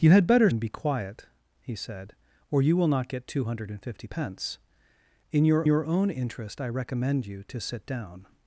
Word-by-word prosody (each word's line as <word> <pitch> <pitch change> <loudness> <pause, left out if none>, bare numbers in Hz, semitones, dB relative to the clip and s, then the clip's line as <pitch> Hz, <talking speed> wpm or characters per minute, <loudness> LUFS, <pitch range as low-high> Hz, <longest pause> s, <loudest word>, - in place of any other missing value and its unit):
"You 160 - +9
had 190 +2 +10
better 235 +1 +7
and 115 - +1
be 115 0 -4
quiet," 120 -8 -4 0.3
he 120 - -8
said, 100 -1 -9 0.4
"or 140 -2 +3
you 155 +5 +5
will 175 -2 +3
not 130 -3 +1
get 125 -1 -7
two 135 -3 -2
hundred 110 -2 -5
and 105 -2 -10
fifty 120 -6 -10
pence. - - -5 0.7
In 150 0 +4
your 155 0 +4
your 150 0 +3
own 185 +6 +2
interest 120 - -6
I 135 -3 -4
recommend 130 +1 -2
you 100 -1 -10
to 125 - -7
sit 120 +1 -6
down." 100 -9 -8
130 Hz, 205 wpm, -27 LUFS, 110-155 Hz, 0.7 s, had